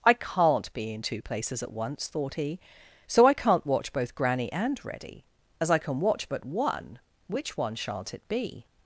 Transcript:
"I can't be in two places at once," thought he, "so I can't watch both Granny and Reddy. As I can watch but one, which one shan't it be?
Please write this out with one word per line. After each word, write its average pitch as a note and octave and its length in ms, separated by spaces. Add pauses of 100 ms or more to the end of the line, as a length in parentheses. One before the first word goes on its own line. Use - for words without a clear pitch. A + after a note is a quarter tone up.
"I A#3+ 100
can't D#3+ 600
be A2 180
in A2 120
two G#2+ 180
places A2+ 400
at - 100
once," A2+ 360
thought C#3+ 280
he, D3+ 280 (460)
"so A#3 180
I C#4 80
can't G#3 320
watch - 280
both B2 220
Granny B2+ 380
and B3 320
Reddy. - 400 (340)
As E3 120
I D#3+ 80
can C#3+ 220
watch - 280
but - 160
one, C#3+ 540 (280)
which B3+ 300
one A2+ 180
shan't G2+ 380
it - 160
be? G#3+ 380 (180)